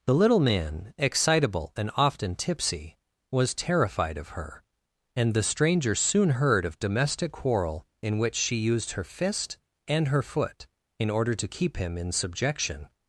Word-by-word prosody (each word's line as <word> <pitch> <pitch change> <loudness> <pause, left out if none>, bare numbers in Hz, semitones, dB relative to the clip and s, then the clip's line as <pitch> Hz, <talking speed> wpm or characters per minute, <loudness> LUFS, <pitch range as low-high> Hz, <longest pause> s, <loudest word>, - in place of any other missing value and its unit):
The 130 - +4
little 220 - +6
man, 95 - 0
excitable 140 - +2
and 105 0 -4
often 140 -10 +1
tipsy, 85 - -3 0.3
was 130 -1 +2
terrified 125 - 0
of 75 - -11
her, - - -11 0.5
and 115 -2 +2
the 110 -1 +2
stranger 150 - +2
soon 200 - +4
heard 130 -9 +3
of 80 -3 -7
domestic 140 - -1
quarrel 105 - -2 0.2
in 105 -1 -2
which 115 0 0
she 120 - +1
used 115 0 0
her - - -5
fist 190 +4 -3 0.3
and 155 0 +1
her 145 0 +2
foot - - -5 0.3
in 110 -1 -1
order 115 +3 +1
to 105 -1 -4
keep 175 - -3
him 85 -2 -5
in 90 +1 -6
subjection. 90 - -2
115 Hz, 160 wpm, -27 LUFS, 95-145 Hz, 0.5 s, little